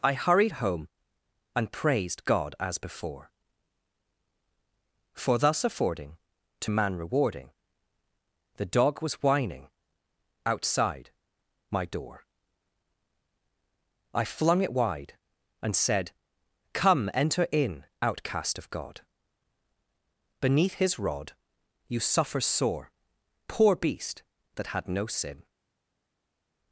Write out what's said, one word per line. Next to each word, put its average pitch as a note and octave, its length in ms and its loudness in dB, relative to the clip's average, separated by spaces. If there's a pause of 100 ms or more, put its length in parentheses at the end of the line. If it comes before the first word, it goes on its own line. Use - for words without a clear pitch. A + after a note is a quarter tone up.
I C#3 100 2
hurried F3+ 500 2
home F2 240 0 (680)
and A#2 160 0
praised A2+ 540 0
God D#2+ 340 2
as F#2 200 -4
before D2+ 520 -8 (1800)
For - 240 2
thus D3 260 2
affording E2 540 -2 (440)
To A2 100 -2
man G#2 260 2
rewarding, E2+ 560 -2 (1040)
The G#2 80 -2
dog B2+ 380 2
was - 200 -6
whining A#2+ 460 0 (760)
outside G2+ 680 0 (600)
my F#2 160 0
door. C2+ 380 -8 (1900)
I A2 120 2
flung E3+ 360 2
it F#3+ 120 -2
wide, G2 440 -2 (480)
and G#2+ 120 0
said, G2 360 0 (640)
Come D#3 420 4
enter D#3 360 2
in, G#2+ 340 0 (180)
Outcast - 560 -4
of - 120 -14
God. - 300 -10 (1400)
Beneath C#3+ 340 4
His - 240 -2
rod D2+ 340 -4 (540)
You A#2+ 140 -2
suffer - 400 0
sore, G2 500 -2 (560)
poor G#3 300 6
beast, - 460 -4 (340)
that - 180 -8
had F#2 140 -4
no G2 180 0
sin. - 380 -8 (1300)